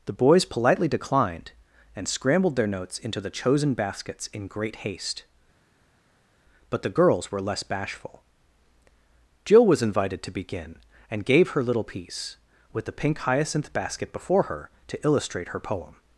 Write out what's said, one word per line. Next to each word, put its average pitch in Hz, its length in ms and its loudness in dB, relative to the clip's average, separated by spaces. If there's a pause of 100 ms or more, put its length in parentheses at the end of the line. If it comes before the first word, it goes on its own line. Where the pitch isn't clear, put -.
The - 80 -6
boys 147 320 6
politely 135 420 2
declined, 117 640 -2 (440)
and 98 120 -8
scrambled 165 480 0
their 117 120 2
notes 95 300 -6
into 107 240 -6
the 95 80 -8
chosen 139 460 0
baskets - 520 -8
in 101 200 -12
great 107 300 -8
haste; - 480 -8 (1400)
but - 120 -4
the 101 140 -2
girls 147 380 4
were 98 100 -4
less 98 220 -4
bashful. - 580 -8 (1200)
Jill 226 220 10
was 165 160 6
invited 98 400 0
to - 80 -10
begin, 90 480 -10 (320)
and 110 160 -6
gave 165 240 6
her 139 140 -2
little 117 180 0
piece, - 540 -12 (360)
with 110 140 -6
the 104 60 -8
pink 151 260 -2
hyacinth 147 560 -2
basket - 380 -6
before - 320 0
her, 76 260 -8 (160)
to - 180 -10
illustrate 131 440 0
her - 100 -10
poem. 82 380 -8 (220)